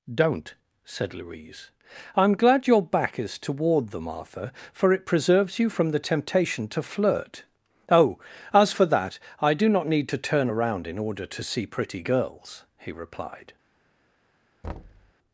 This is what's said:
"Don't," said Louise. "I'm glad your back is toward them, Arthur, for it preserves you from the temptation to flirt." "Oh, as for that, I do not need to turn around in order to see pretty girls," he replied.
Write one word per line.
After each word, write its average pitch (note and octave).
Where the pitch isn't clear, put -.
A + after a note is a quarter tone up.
"Don't," A#2+
said F#2
Louise. E2+
"I'm G3+
glad B3
your A3+
back D#3
is G#2+
toward D3
them, E2
Arthur, E2
for F#3+
it F#3+
preserves F3+
you A3+
from E3
the D3
temptation D3+
to -
flirt." -
"Oh, D#3
as G3+
for F#3+
that, G2+
I D3+
do G#3
not F#3+
need D3+
to C#3
turn C3+
around A2
in E2
order G#2+
to -
see G2+
pretty -
girls," -
he -
replied. -